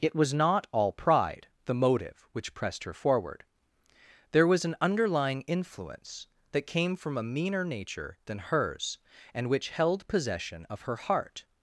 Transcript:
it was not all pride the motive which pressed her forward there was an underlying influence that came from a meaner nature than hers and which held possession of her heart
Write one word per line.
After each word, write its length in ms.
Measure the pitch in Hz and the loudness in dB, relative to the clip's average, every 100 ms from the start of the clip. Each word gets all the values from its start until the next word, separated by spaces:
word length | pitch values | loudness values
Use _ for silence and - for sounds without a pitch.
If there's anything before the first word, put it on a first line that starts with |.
it 140 | 156 | 0
was 180 | 160 143 | 2 2
not 320 | 147 160 196 - | 4 2 2 0
all 200 | 113 101 | 0 0
pride 560 | - - 151 85 - - _ | 2 4 4 4 -6 -16 _
the 100 | - | -4
motive 520 | 123 127 127 85 - _ | 2 4 4 -2 -14 _
which 240 | 110 - | -10 -10
pressed 300 | - 101 - | -6 -6 -4
her 80 | 92 | -10
forward 500 | 82 147 127 85 - - _ _ _ _ _ - - _ | -2 2 2 0 -12 -18 _ _ _ _ _ -20 -20 _
there 160 | 156 170 | 4 6
was 180 | 180 | 4
an 100 | 170 160 | 2 0
underlying 600 | 170 208 220 160 139 135 | 2 2 2 2 0 -2
influence 840 | - 175 180 - 82 - - - - _ _ | -2 -2 -2 -10 -12 -12 -14 -16 -16 _ _
that 100 | 143 | -4
came 320 | 143 165 175 | -2 -2 0
from 220 | 185 156 131 | -2 -4 -4
a 40 | |
meaner 400 | 113 135 180 196 | -2 -2 -2 -2
nature 540 | 180 117 92 - 76 - | -4 -6 -6 -8 -10 -12
than 140 | - 101 | -10 -8
hers 580 | - 160 95 67 - - _ - - | 0 0 0 -4 -8 -8 _ -20 -10
and 140 | - 120 | -6 0
which 220 | 135 - | 0 0
held 380 | - 165 196 - | 0 2 0 0
possession 580 | 202 123 85 - 82 82 | -2 0 -4 -6 -12 -10
of 140 | 104 | -8
her 120 | - | -6
heart 480 | 117 - 185 - - - _ | -6 0 0 0 -14 -18 _